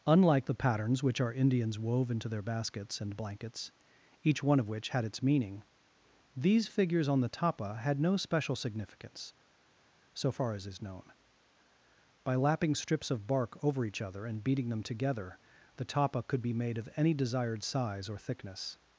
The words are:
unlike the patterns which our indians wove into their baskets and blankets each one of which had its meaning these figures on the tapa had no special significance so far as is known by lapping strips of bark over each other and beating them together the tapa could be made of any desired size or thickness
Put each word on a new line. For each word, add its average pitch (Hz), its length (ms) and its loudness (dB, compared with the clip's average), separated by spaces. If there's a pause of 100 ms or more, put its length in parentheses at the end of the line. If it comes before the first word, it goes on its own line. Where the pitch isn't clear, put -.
unlike 156 380 8
the 131 100 0
patterns 117 480 2
which 131 180 2
our 117 100 0
indians 123 460 2
wove 117 320 0
into 117 180 -2
their 107 140 -4
baskets 110 600 -6
and 104 140 -6
blankets 107 560 -10 (520)
each 151 180 4
one 139 180 6
of 110 80 2
which 107 220 -6
had 120 160 0
its - 160 -6
meaning 120 420 2 (720)
these 196 320 4
figures 170 420 2
on 139 120 4
the 120 80 0
tapa 113 540 -2
had 139 160 0
no 180 180 2
special 151 380 -2
significance - 760 -10 (800)
so - 180 -2
far 120 220 -2
as 101 140 -8
is 98 160 -10
known 95 220 -10 (1200)
by 131 120 0
lapping 151 380 2
strips - 360 -2
of 110 160 -2
bark 127 360 0
over 135 240 0
each 104 160 -6
other 98 240 -8
and 110 180 -6
beating 131 240 0
them 110 140 -2
together 113 560 -4 (380)
the 127 100 -6
tapa 135 360 0
could 123 200 -2
be 120 100 -2
made 117 240 -2
of 113 200 -8
any 160 180 4
desired 120 500 -2
size 104 460 -4
or 101 80 -6
thickness - 580 -8 (240)